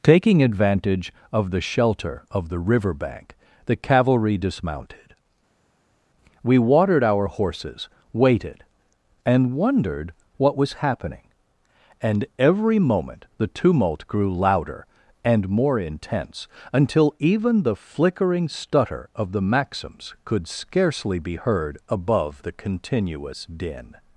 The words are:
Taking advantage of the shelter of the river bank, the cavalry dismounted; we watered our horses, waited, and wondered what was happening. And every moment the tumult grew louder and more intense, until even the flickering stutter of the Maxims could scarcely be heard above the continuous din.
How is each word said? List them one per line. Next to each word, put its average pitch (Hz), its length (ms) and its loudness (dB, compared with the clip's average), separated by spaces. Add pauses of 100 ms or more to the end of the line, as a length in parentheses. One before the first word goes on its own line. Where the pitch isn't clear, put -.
Taking 175 380 6
advantage 101 720 0 (180)
of 104 200 -2
the 92 100 -2
shelter 98 680 -2
of 87 180 -4
the 87 80 -6
river 98 340 0
bank, 71 440 -12 (320)
the 117 80 0
cavalry 123 600 2
dismounted; 87 800 -8 (1300)
we 127 160 4
watered 147 440 4
our 101 220 2
horses, 90 640 -6 (240)
waited, 113 500 0 (640)
and 127 300 2
wondered 110 580 -2 (240)
what 139 180 2
was - 280 -2
happening. 135 400 -6 (800)
And 104 240 0 (100)
every 208 400 2
moment 101 480 -2 (120)
the 113 100 0
tumult 113 600 0
grew 98 300 -2
louder 90 480 0 (380)
and 110 240 2
more 120 320 0
intense, 80 720 -8 (240)
until 147 440 2
even 214 460 2
the 110 120 0
flickering 175 760 -2
stutter - 680 -2
of 95 160 -4
the 101 100 -2
Maxims - 760 -4 (100)
could 101 240 -4
scarcely 143 680 -2
be 85 200 -6
heard 78 400 -4 (100)
above 90 540 -2
the 104 100 -8
continuous 87 960 -6
din. 76 480 -12 (200)